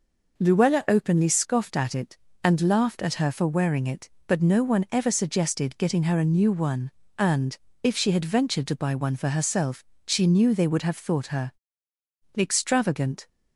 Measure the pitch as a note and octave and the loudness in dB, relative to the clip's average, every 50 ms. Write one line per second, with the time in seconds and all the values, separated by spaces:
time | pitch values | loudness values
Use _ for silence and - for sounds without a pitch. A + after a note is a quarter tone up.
0 | _ _ _ _ _ _ _ _ F3 F3+ F#3 F3+ A#3 C4+ D4 C#4+ - - G#3 G#3+ | _ _ _ _ _ _ _ _ 2 4 6 6 4 4 4 0 2 2 2 2
1 | _ - F3 E3 E3 E3 - - - - A#3+ A#3+ A3 - - D3+ C3 B2+ - C3 | _ 2 2 2 2 2 0 -2 -2 0 -2 -2 -2 -2 -4 -4 -4 -2 -4 -6
2 | B2 _ - _ - - - _ - F3+ F3 D#3 E3+ F3 G3 A3 A#3+ A#3 - - | -8 _ -14 _ -20 -20 -20 _ 2 2 2 4 2 2 2 2 2 0 -4 -4
3 | - F3 - - D#3+ C#3+ C#3 - F3+ D#3 D3+ F3+ F3+ F3 D3+ C#3 C3 C3 C3 - | -6 -6 -2 -2 -2 -2 0 -2 -2 0 0 0 0 0 0 -2 -2 -4 -6 -8
4 | - - - - - - F3+ D#3+ E3+ E3+ F#3+ A3+ B3+ B3+ A#3 G3 F#3+ _ - B3 | -12 -20 -20 -20 -4 -4 0 2 2 2 4 2 2 2 0 0 0 _ -2 -2
5 | B3 B3 - - G3 D#3 - F#3+ E3 - - - C#3+ C3+ - - F3+ E3+ - E3+ | -2 -2 -2 -2 -4 -2 -2 -2 -2 -2 -2 -4 -4 -6 -2 -4 -2 0 0 0
6 | D#3 E3 F3 E3 D#3+ D#3+ E3 F3 G3+ A3 G3+ E3 E3 D3 C3 B2+ B2+ C3+ _ - | 0 0 0 0 2 2 2 2 2 2 0 0 -2 -2 -2 -4 -6 -8 _ -16
7 | - - _ - G#3 F#3 D3+ C3+ C3+ C3 - _ _ - _ _ - B3+ - - | -20 -20 _ -2 0 0 2 0 0 -2 -6 _ _ -20 _ _ -2 -2 -2 0
8 | - G#3+ F3 F3+ E3 D#3+ F#3+ A#3+ C4+ C4 - D#3+ C#3 - D3+ - D3 C#3 C#3 C3 | -2 0 0 0 -2 0 0 0 0 0 -2 -4 -4 -4 -4 -4 -2 -4 -2 -2
9 | C#3+ C3+ C3+ B2+ - C#3 C#3 D#3 D3+ - - G3 D#3 C3 B2+ - _ - - - | -2 -4 -4 -2 -4 -2 -2 -2 -2 -2 -2 -2 -2 -2 -4 -8 _ -20 -20 -20
10 | _ - - - F#3 F3 F3 F#3+ A3+ B3 A3+ F#3 F3 D#3 D#3 D#3+ D#3 F3 E3 - | _ -4 -2 2 4 4 4 4 4 2 2 2 2 2 0 0 -2 -2 -4 -4
11 | - - F3 D3 C3 - C#3 C#3 B2+ C3 _ _ _ _ _ _ _ _ _ _ | -4 -2 -2 -2 -2 -4 -6 -6 -6 -6 _ _ _ _ _ _ _ _ _ _
12 | _ _ _ _ _ _ _ G#3+ F#3+ - - - - - B3+ B3+ A3+ F#3 D3 - | _ _ _ _ _ _ _ -4 -2 -2 -2 -4 -2 0 0 0 2 0 -2 -2
13 | C#3 C3+ C3+ - - _ _ _ _ _ _ | -2 -4 -4 -8 -14 _ _ _ _ _ _